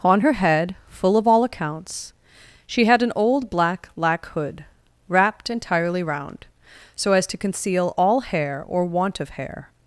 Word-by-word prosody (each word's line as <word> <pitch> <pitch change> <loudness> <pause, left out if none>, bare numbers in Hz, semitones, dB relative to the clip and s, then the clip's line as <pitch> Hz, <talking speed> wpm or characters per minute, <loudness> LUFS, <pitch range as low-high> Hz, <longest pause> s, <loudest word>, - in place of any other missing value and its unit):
On 185 +3 +5
her 300 +5 +4
head, 175 -2 +1
full 190 +3 +2
of 225 +1 +1
all 225 +1 +7
accounts, 160 -7 -7 0.5
she 235 -3 +2
had 245 +1 +6
an 240 -1 +1
old 245 +4 +1
black 175 +1 -1
lac 165 0 0
hood, 155 0 -7 0.4
wrapped 195 +5 +2
entirely 180 -6 -1
round, 145 -3 -7 0.5
so 200 - 0
as 185 -1 +4
to - - -7
conceal 185 -2 -2
all 205 +9 +4
hair 145 - -4
or 180 0 -1
want 180 +1 -2
of 145 - -7
hair. - - -12
185 Hz, 165 wpm, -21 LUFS, 170-215 Hz, 0.5 s, all